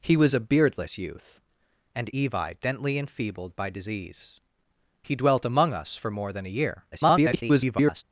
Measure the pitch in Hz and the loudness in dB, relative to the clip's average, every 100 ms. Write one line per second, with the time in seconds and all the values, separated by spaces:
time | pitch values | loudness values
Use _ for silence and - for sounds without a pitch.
0 | - 165 147 127 110 143 151 - 80 - | 2 4 6 4 2 4 4 2 -8 -8
1 | 87 - - _ _ _ _ _ _ 120 | -10 -12 -20 _ _ _ _ _ _ -8
2 | 117 135 139 95 80 90 123 131 143 143 | -4 -2 0 0 -4 -4 -4 -2 -2 -4
3 | 143 - 107 87 90 - 98 95 92 104 | -6 -6 -6 -6 -10 -8 -8 -6 -6 -8
4 | 87 - - - _ _ _ _ _ _ | -8 -14 -18 -20 _ _ _ _ _ _
5 | - 131 139 131 120 127 165 95 73 - | -8 0 2 2 2 2 2 0 -6 -6
6 | 113 101 101 98 95 107 139 - _ - | -6 -4 -6 -6 -6 -4 -4 -6 _ 0
7 | 156 165 156 - 117 143 131 107 143 - | 4 6 4 0 2 2 2 2 2 0
8 | - | -12